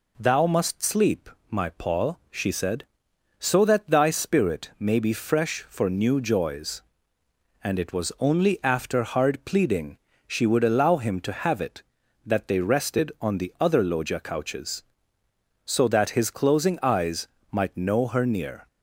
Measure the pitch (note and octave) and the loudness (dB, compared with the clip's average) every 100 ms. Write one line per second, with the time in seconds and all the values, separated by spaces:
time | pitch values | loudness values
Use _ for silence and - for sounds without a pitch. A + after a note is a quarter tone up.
0 | _ - A#2 C3+ E3+ E3+ E3 - - G#3+ | _ -2 2 4 2 2 -2 -4 -4 2
1 | F#3+ E2 - - _ G#2 F2 _ - E2+ | 2 0 -8 -20 _ -4 -4 _ -2 0
2 | B2 E3+ _ - G2+ - F#2 B2 - _ | -2 -4 _ -4 -4 -2 -4 -4 -10 _
3 | _ _ _ _ - F3+ G#3 G#3+ - D#3 | _ _ _ _ 0 4 4 2 4 4
4 | D#3 - - D#3 F#2 D#2 - _ G#2 A2+ | 4 0 0 2 2 -2 -10 _ 0 2
5 | A2 G#2+ - D#3 D#3+ - - - G2 F#2 | 0 -4 0 0 0 -8 -12 -4 -2 2
6 | A2+ C#3 A#2 G#2 D#2+ C#2+ D#2 - _ _ | 0 0 0 0 0 -6 -12 -14 _ _
7 | _ _ _ _ _ _ G2+ F#2+ E2+ F#2 | _ _ _ _ _ _ -4 -2 -2 -4
8 | E2 - C3+ E3 G3 F#3+ C3 B2+ - B2+ | -4 -2 0 2 2 2 0 -2 0 -2
9 | A2+ B2 C3+ C3+ - G3 E3+ F#2 D2 - | 0 2 2 0 -2 0 0 -2 -4 -14
10 | _ _ _ - A2+ A#2 A#2 A#2 D3+ E3+ | _ _ _ -2 2 4 4 2 2 2
11 | A2+ F#2 - F#2+ E3+ A#2 D#2+ - _ _ | 0 -4 -6 -4 -2 -2 -4 -10 _ _
12 | _ _ G#2+ A2 - F#2+ F2+ C#3 - - | _ _ -2 -2 0 0 2 0 0 -2
13 | D#3 - A2 G2 F2+ _ E3 D#3 F#2 E2 | -2 -4 -4 -2 -4 _ 2 2 2 -2
14 | D#2+ E2+ - D#2+ - C2 - - _ _ | -4 -6 -6 -8 -8 -10 -10 -12 _ _
15 | _ _ _ _ _ _ - - B2 G#2+ | _ _ _ _ _ _ -6 0 4 4
16 | G2+ - A2 - C#3 D3+ F3 F3 C3+ G2+ | 2 0 -2 0 2 2 0 0 0 0
17 | E2+ E2+ - _ _ G2+ F#2+ - F#2 G#2+ | 0 -4 -12 _ _ -4 -4 -2 0 0
18 | B2 B2 B2 G#2 C#2+ A#1+ - _ | 0 -2 -2 -2 -6 -10 -20 _